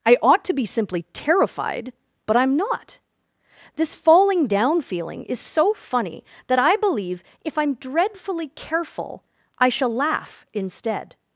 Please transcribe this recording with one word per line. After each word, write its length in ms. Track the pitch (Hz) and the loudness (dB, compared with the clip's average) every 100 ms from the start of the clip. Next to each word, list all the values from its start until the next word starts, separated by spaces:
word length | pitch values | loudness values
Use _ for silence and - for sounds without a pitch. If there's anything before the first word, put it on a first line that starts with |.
I 120 | 226 240 | 6 4
ought 220 | 240 381 | 6 4
to 80 | - | 2
be 120 | 277 | -4
simply 400 | 226 - 208 180 - | -2 -4 -4 -4 -6
terrified, 800 | - - 381 240 - 127 69 233 _ _ _ | -8 0 2 2 -2 -4 -6 -10 _ _ _
but 120 | - 226 | 0 2
I'm 180 | 262 277 | 2 0
not. 420 | 440 - - - _ _ _ _ _ _ - | -2 -6 -8 -20 _ _ _ _ _ _ -18
This 200 | - 320 | -6 -6
falling 520 | - - 339 392 370 254 | 0 4 6 6 2 2
down 340 | 196 240 339 | 2 2 0
feeling 420 | - 175 165 269 | -2 -6 -6 -10
is 160 | - 247 | -8 -8
so 340 | - - 359 | -2 2 2
funny, 500 | 440 - 247 190 123 _ - - | 0 -4 -4 -4 -10 _ -20 0
that 120 | 254 | 2
I 160 | 269 | 4
believe, 480 | 403 415 254 180 180 _ _ | 2 0 0 -4 -8 _ _
if 120 | 311 - | -6 -2
I'm 180 | 302 | -2
dreadfully 720 | 254 262 294 403 403 - 330 311 | -4 -4 -2 -2 -4 -8 -6 -8
careful, 760 | - - 330 330 - - 180 _ _ _ _ | -12 -6 -4 -4 -10 -10 -12 _ _ _ _
I 120 | 254 | 0
shall 240 | - 247 | 2 -2
laugh 520 | 226 302 - 156 - _ | 0 -2 -2 -6 -20 _
instead." 640 | 214 190 - 233 185 - - _ | -6 -6 -6 -6 -6 -8 -20 _